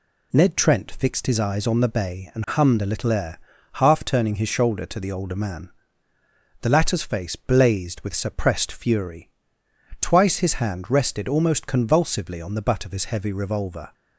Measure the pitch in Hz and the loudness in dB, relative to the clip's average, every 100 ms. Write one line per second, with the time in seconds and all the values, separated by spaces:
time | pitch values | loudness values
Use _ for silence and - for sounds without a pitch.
0 | _ _ _ 131 175 - - 123 - - | _ _ _ 2 2 2 2 2 -2 -2
1 | 131 - - 110 101 101 117 117 120 113 | -2 0 -2 -2 0 -2 0 0 2 0
2 | 92 90 98 113 107 - 143 113 101 107 | -2 -6 -10 -8 -4 2 4 4 0 -2
3 | 117 110 82 - - _ _ - 135 156 | 0 -2 -4 -12 -20 _ _ 2 4 4
4 | - 127 110 104 110 - 120 98 87 107 | 0 0 0 -2 -4 0 0 0 -6 -6
5 | 95 95 95 90 104 85 87 _ _ _ | -6 -6 -6 -4 -6 -6 -14 _ _ _
6 | _ _ _ _ _ _ 117 147 - 165 | _ _ _ _ _ _ 2 4 4 0
7 | - 104 90 - - 131 127 104 90 - | -2 -6 -6 -8 2 4 4 2 -4 -6
8 | 104 - 110 - 135 110 - - 120 110 | -2 0 0 2 0 2 -2 -2 0 0
9 | 90 85 - _ _ _ _ _ _ - | -2 -12 -20 _ _ _ _ _ _ -8
10 | - 175 202 - 175 - 110 90 92 139 | 2 4 4 2 0 0 -2 -4 0 2
11 | 135 - 101 147 165 151 - 127 113 160 | 2 -2 -2 0 2 0 0 -2 2 2
12 | 165 - 92 87 82 104 101 101 85 92 | 2 0 -4 -10 -6 -2 -2 -2 -4 -4
13 | - 110 101 95 98 104 98 85 73 _ | -2 -2 -4 -4 -2 -2 -4 -8 -14 _
14 | _ | _